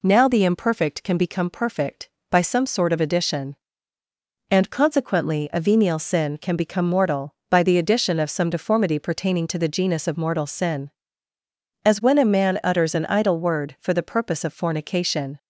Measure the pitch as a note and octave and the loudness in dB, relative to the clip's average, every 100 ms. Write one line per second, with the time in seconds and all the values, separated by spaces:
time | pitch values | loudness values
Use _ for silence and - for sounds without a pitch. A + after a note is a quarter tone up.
0 | F#3 G#3 C4 A#3+ F#3 F3+ A#3 A3+ D3+ - | 4 4 6 4 2 2 -2 0 -2 -4
1 | - F3 F3 - F3 - A#3 - C#3 _ | -4 0 0 -2 -4 -4 -6 -4 -6 _
2 | - _ _ F3 F3 A#3+ C4 - F3 E3 | -20 _ _ 0 2 -2 -2 0 0 0
3 | D#3 F3 - C#3+ C#3 C#3+ _ _ _ _ | 0 0 -2 -6 -8 -12 _ _ _ _
4 | _ _ _ _ _ F#3+ G3 - D4+ D4 | _ _ _ _ _ 2 2 0 2 2
5 | - F3+ D#3 D3+ D3 F3 E3 A3 G3 D#3+ | 0 -2 0 -4 -2 -2 2 4 2 0
6 | - F3 D3+ D3 - E3+ E3 F#3 F3 F3+ | -2 -2 -2 -4 -6 -4 -2 -2 0 0
7 | F#3 C#3 C#3+ _ _ F3+ F3+ F3+ E3+ A#3 | 0 -2 -6 _ _ 2 4 2 2 0
8 | - D#3+ D3+ - E3+ E3 - A3 F#3+ D3+ | 0 -2 -2 -2 -2 -2 0 0 0 -2
9 | - E3 G3 F3+ E3 F3 D#3+ E3+ F#3 E3 | -4 -4 -2 -2 -2 -2 -2 -2 -2 -2
10 | - D#3 D#3+ E3 D3 - F3 D3 C#3+ _ | -4 -4 -2 -2 -4 -4 -4 -4 -8 _
11 | _ _ _ _ _ _ _ _ G#3+ G#3 | _ _ _ _ _ _ _ _ 2 4
12 | A#3 D4 A#3 G3 F#3+ F#3 F3+ F3+ D#3+ E3 | 2 4 4 4 2 0 0 0 0 0
13 | D#3 G3+ G#3 E3+ F3 D#3 C#3+ - - F3 | 0 0 0 0 0 -2 -4 -6 -2 -2
14 | - A3+ A3+ D#3+ D#3+ - E3+ D#3 - F3+ | -2 -6 -4 -4 -4 -4 -4 -4 -4 -4
15 | F3 D#3 C#3 D3 | -2 -4 -6 -10